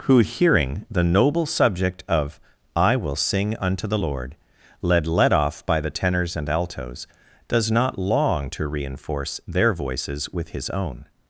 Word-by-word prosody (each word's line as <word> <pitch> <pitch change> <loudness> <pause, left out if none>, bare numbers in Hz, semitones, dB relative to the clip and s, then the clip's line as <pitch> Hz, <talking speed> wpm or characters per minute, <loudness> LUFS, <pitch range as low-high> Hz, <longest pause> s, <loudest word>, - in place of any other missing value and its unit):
Who 135 -2 +7
hearing 105 - +3
the 90 -6 +1
noble 140 - +4
subject 90 -9 +1
of 75 -5 -1 0.4
'I - - +5
will 70 0 -3
sing 100 +6 +1
unto 95 +1 -2
the 105 0 0
Lord,' 70 -6 -4 0.5
led 85 -2 +3
led 80 +1 +4
off 75 +2 +1
by 80 -3 +1
the 80 0 -3
tenors 90 +1 -1
and 75 -2 -4
altos, 75 -7 -4 0.4
does 115 -2 +2
not 120 +1 +2
long 95 - +1
to 75 - -4
reinforce 70 0 -5
their - - +3
voices 70 +2 -4
with 85 -2 -6
his 70 0 -5
own? 90 -10 -5
85 Hz, 160 wpm, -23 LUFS, 75-100 Hz, 0.5 s, Who